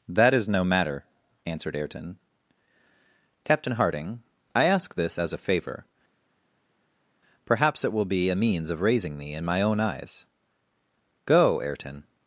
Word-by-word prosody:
"That 110 +8 +5
is 120 -6 +2
no 95 -3 +1
matter," 90 -6 0 0.4
answered 80 -3 -6
Ayrton. 75 +4 -8 1.3
"Captain - - +1
Harding, 110 +11 -2 0.3
I - - +5
ask 190 -1 +2
this 85 0 -2
as 85 -1 -1
a - - -5
favor. - - -3 1.6
Perhaps 150 0 +2
it - - 0
will 105 -2 0
be 95 -1 0
a 90 - 0
means 95 -6 0
of 85 +1 -5
raising 100 -9 +1
me 75 +1 -10
in 80 +2 -7
my 90 +3 0
own 105 +1 +1
eyes!" 110 0 -3 1.0
"Go, - - +5
Ayrton 70 0 -8
90 Hz, 140 wpm, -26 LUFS, 80-110 Hz, 1.6 s, That